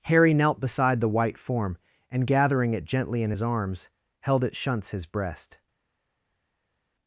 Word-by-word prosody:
Harry 165 0 +6
knelt 150 0 +3
beside 130 -1 +2
the 115 -1 +1
white 115 0 0
form 105 -8 -4 0.3
and, 125 -1 -1
gathering 135 -4 +3
it 110 - -4
gently 120 -3 -2
in 110 - -1
his 105 +1 -3
arms, 100 -6 -3 0.3
held 135 -1 +1
it - - -4
shunts 120 -7 -2
his 95 -5 -6
breast. 90 -2 -7
120 Hz, 155 wpm, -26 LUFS, 105-135 Hz, 0.3 s, Harry